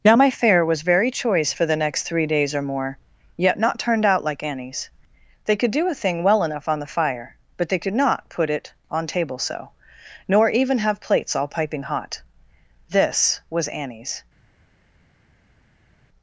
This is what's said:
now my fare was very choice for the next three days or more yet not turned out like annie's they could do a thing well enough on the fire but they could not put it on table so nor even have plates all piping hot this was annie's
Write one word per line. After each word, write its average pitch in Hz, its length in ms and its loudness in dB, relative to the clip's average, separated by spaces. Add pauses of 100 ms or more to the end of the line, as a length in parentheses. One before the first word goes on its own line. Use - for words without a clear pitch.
now 214 120 8
my 269 160 8
fare 196 340 4
was 160 160 0
very 180 300 2
choice 190 420 0
for 170 140 0
the 156 100 2
next 151 280 -2
three 165 220 -2
days 147 280 0
or 143 80 -2
more 135 360 -6 (380)
yet 180 220 0
not 220 200 0
turned 220 280 0
out 190 180 2
like 147 180 -4
annie's 131 460 -8 (560)
they 208 120 2
could 220 160 0
do 330 180 0
a 311 40 -4
thing 175 300 -2
well 202 180 4
enough 156 280 -4
on 151 100 0
the 147 60 -8
fire 131 500 -4 (220)
but - 100 -2
they 185 100 0
could - 140 -4
not 247 380 0
put 160 180 -2
it - 240 -6 (180)
on 160 160 -2
table 151 320 -4
so - 340 -8 (540)
nor 214 220 4
even 262 300 2
have 208 240 -2
plates - 340 0
all 139 120 0
piping 151 340 -4
hot 139 400 -8 (680)
this - 600 0
was 160 180 -2
annie's 127 560 -10 (2000)